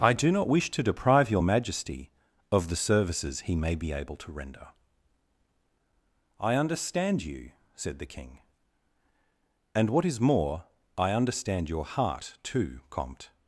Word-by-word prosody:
I 115 Hz, +2 st, +8 dB
do 145 Hz, +7 st, +3 dB
not 195 Hz, +1 st, +2 dB
wish 165 Hz, +5 st, +3 dB
to -, -, -1 dB
deprive 135 Hz, 0 st, +5 dB
your 95 Hz, -5 st, +2 dB
majesty 95 Hz, -, -1 dB, 0.4 s
of 90 Hz, -5 st, +3 dB
the 85 Hz, -, -2 dB
services 85 Hz, -, +1 dB
he 90 Hz, -, -3 dB
may 80 Hz, +1 st, -1 dB
be 80 Hz, -1 st, -6 dB
able 70 Hz, 0 st, -7 dB
to -, -, -14 dB
render." 70 Hz, -3 st, -13 dB, 1.7 s
"I 110 Hz, +4 st, +1 dB
understand 165 Hz, +5 st, 0 dB
you," 65 Hz, -5 st, -11 dB, 0.2 s
said -, -, -7 dB
the -, -, -9 dB
king; 65 Hz, 0 st, -16 dB, 1.4 s
"and 110 Hz, 0 st, +3 dB
what 170 Hz, +8 st, +3 dB
is 145 Hz, -11 st, -1 dB
more, 90 Hz, -, +2 dB, 0.3 s
I 90 Hz, +1 st, +2 dB
understand 110 Hz, -7 st, -1 dB
your 80 Hz, -2 st, -4 dB
heart, -, -, -4 dB
too, 65 Hz, -1 st, -3 dB
comte." 65 Hz, -1 st, -9 dB
100 Hz, 145 wpm, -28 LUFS, -, 1.7 s, I